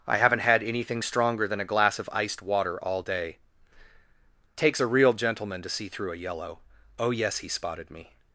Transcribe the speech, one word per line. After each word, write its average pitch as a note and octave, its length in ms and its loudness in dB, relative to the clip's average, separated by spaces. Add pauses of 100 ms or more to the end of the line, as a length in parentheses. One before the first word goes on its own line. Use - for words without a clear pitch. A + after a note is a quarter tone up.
I A2 100 2
haven't A#2+ 220 4
had A2+ 240 4
anything A#2 400 -4
stronger A#2 460 0
than G2+ 120 -2
a G2 60 -4
glass G#2 340 2
of G#2 120 -8
iced G#2+ 300 -4
water F#2 380 -2
all F#2+ 220 -2
day. F2+ 380 -4 (1160)
Takes D3+ 260 2
a C3 60 4
real B2 280 8
gentleman G#2+ 480 -2
to F#2 80 -10
see G#2 180 -8
through F#2 240 -6
a E2+ 60 -8
yellow. E2+ 420 -8 (380)
Oh, A#2+ 140 2
yes A2 280 0
he F#2 80 -10
spotted E2 440 -6
me. E2 240 -18 (180)